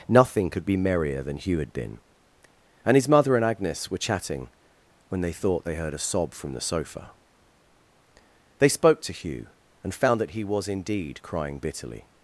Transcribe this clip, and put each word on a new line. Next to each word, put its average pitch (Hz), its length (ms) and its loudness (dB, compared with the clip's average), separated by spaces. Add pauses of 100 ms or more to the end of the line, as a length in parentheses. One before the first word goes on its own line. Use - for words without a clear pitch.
Nothing 110 420 6
could 82 180 -4
be 98 100 2
merrier 82 460 0
than 71 140 -6
Hugh 87 220 -2
had 67 140 -4
been; 55 280 -10 (840)
and 120 120 6
his 131 120 4
mother 143 280 6
and 113 80 2
Agnes 98 460 -2
were 92 80 -4
chatting, 76 520 -4 (580)
when 95 120 -2
they 87 120 -2
thought 87 320 0
they 82 120 -4
heard 80 180 -4
a 73 40 -8
sob 82 360 -4
from 71 200 -10
the 62 60 -8
sofa. - 520 -6 (1500)
They 143 100 6
spoke 160 340 4
to - 100 -8
Hugh, 62 360 -8 (340)
and 95 120 -6
found 120 260 2
that 107 120 -2
he 107 120 -6
was 101 240 -2
indeed 95 540 -6
crying 73 360 -6
bitterly. 62 480 -8 (180)